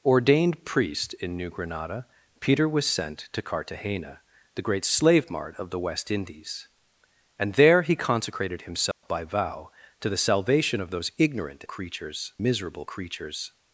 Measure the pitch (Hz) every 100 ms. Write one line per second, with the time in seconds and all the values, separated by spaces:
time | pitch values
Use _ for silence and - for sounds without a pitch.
0 | 139 127 123 147 175 160 - 135 92 73
1 | - - 90 87 87 90 85 80 80 107
2 | - _ _ _ - 139 156 151 143 -
3 | 78 76 - - - 82 - - 101 101
4 | 73 69 _ _ _ - 101 98 - -
5 | 156 170 - 80 73 80 90 90 87 80
6 | - 104 90 78 - - - _ _ _
7 | _ _ _ - 101 98 151 180 160 165
8 | - 117 110 - 95 87 - 85 - -
9 | _ 85 80 104 87 76 76 - - _
10 | 110 98 - 101 98 147 151 104 90 90
11 | 85 - 156 127 76 69 - - 87 -
12 | 80 76 - - 113 110 90 80 - -
13 | 87 - 78 - - _ _